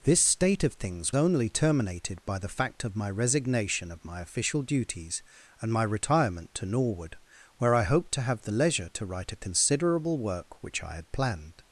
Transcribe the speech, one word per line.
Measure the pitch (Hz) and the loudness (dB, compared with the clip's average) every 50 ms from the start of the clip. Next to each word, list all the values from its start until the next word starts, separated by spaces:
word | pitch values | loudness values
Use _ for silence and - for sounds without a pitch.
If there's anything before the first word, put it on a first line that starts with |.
| - | 4
This | 139 170 - | 4 4 6
state | - - - - 180 185 202 - - | 6 4 4 4 4 2 4 4 2
of | 135 - | -2 0
things | _ - 98 90 87 82 - - | _ -8 -6 -6 -4 -4 0 2
only | 139 156 180 180 139 117 | 4 4 4 4 4 2
terminated | 104 - - 156 156 156 139 113 95 87 87 - - 95 85 _ | 0 2 2 4 4 4 4 2 0 -4 -6 -6 -8 -8 -6 _
by | - 98 95 | -6 -4 -4
the | 95 98 | -4 -6
fact | - - 131 123 - _ - | -2 -2 -4 -4 -4 _ -8
of | 117 95 | -4 -4
my | 107 104 101 | -2 -4 -2
resignation | 98 104 120 123 131 147 127 127 127 117 104 98 - - 90 85 | 0 0 0 2 2 2 2 2 0 0 0 0 -4 -6 -6 -8
of | 85 85 - | -12 -12 -12
my | 80 85 87 | -12 -10 -10
official | 85 - - - - - - 151 | -10 -8 -6 -4 -4 -2 -2 -2
duties | 135 - 147 135 113 - - 90 82 82 - - - - - - - - - - | -2 0 0 0 0 -2 -6 -10 -8 -8 -10 -10 -10 -14 -20 -20 -20 -20 -12 -6
and | - 113 | -2 0
my | 113 110 113 | 0 2 2
retirement | 104 107 104 - - 147 165 147 104 87 85 82 - _ | 0 0 -2 0 2 4 4 4 2 0 -6 -10 -12 _
to | - 95 | -8 -4
Norwood, | 92 107 127 131 120 101 85 82 82 - - - _ - - - _ _ | -2 0 0 0 0 -2 -4 -8 -12 -14 -18 -20 _ -20 -20 -20 _ _
where | _ 127 120 120 | _ 2 4 4
I | 120 107 | 4 4
hoped | 85 135 170 113 - - | 4 2 2 2 0 -4
to | 143 | -2
have | 120 123 123 107 | 0 -2 -2 -2
the | - 107 | -2 -2
leisure | 104 113 147 170 151 - 90 82 | 0 2 2 2 0 -2 -6 -8
to | _ - 110 | _ -8 -6
write | 92 92 90 90 - | -6 -6 -6 -6 -8
a | 113 | -10
considerable | - - 98 87 - - - 143 147 170 170 170 165 156 165 165 | -8 -8 -4 0 0 2 2 2 2 2 0 0 0 0 -2 -2
work | 143 110 104 90 87 78 _ - - | -2 -2 -2 -4 -4 -6 _ -16 -14
which | - 95 - - - | -12 -8 -8 -8 -8
I | 78 78 | -6 -10
had | 82 82 _ - | -10 -8 _ -2
planned. | - 135 123 104 80 76 78 - - - _ | 0 0 0 0 -4 -8 -16 -18 -20 -20 _